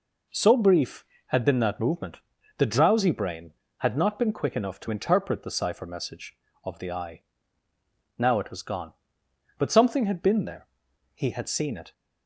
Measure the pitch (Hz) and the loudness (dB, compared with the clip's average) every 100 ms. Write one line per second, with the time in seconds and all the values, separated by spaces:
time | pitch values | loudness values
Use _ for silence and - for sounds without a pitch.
0 | _ _ _ - 208 254 202 180 131 - | _ _ _ 2 4 6 6 4 2 -6
1 | _ _ _ 131 117 127 113 - 117 170 | _ _ _ 0 2 2 0 0 -2 -2
2 | 87 - _ _ _ - 123 123 170 220 | -8 -12 _ _ _ -2 0 4 4 4
3 | 190 123 95 82 85 _ _ _ 123 117 | 2 0 -4 -4 -12 _ _ _ -2 0
4 | 180 - 226 214 131 120 98 - - 107 | -2 0 -2 0 -4 -2 -6 -6 -6 -6
5 | - 185 - 107 - - 90 87 87 85 | 0 0 2 -4 -4 -4 -4 -6 -10 -10
6 | - 85 - _ _ _ - - 90 90 | -10 -12 -18 _ _ _ -10 -8 -8 -6
7 | 85 82 _ _ _ _ _ _ _ _ | -8 -12 _ _ _ _ _ _ _ _
8 | _ - 123 113 - - - 95 80 _ | _ 0 2 2 -2 -10 -6 -6 -6 _
9 | _ _ _ _ _ _ 139 220 247 285 | _ _ _ _ _ _ 4 4 4 0
10 | 202 180 190 220 - - _ _ _ _ | -2 0 0 0 -2 -10 _ _ _ _
11 | _ _ 135 120 110 - 151 95 82 _ | _ _ -6 -4 -6 -4 -4 -6 -12 _
12 | _ _ | _ _